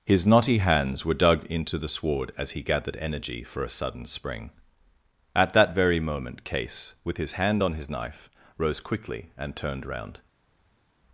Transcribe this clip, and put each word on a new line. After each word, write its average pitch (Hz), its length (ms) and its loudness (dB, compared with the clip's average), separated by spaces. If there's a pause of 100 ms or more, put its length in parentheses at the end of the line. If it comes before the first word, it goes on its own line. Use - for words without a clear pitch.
His 92 220 4
knotty 117 320 6
hands 76 480 2
were 82 80 2
dug 85 320 4
into 82 320 -4
the 76 100 -6
sward 71 500 -2
as 69 140 -6
he 73 120 -8
gathered 73 340 -2
energy 65 460 -6
for 67 200 -8
a 62 60 -6
sudden 64 360 -4
spring. 57 440 -6 (840)
At 90 180 4
that 95 220 6
very 90 240 4
moment 71 440 -4
Case, - 600 -6
with 85 140 -4
his 78 160 -2
hand 101 300 2
on 90 120 2
his 73 160 -8
knife, 60 400 -8 (280)
rose 78 220 0
quickly 71 580 -6
and 69 180 -8
turned 67 300 -6
round. 58 340 -8 (960)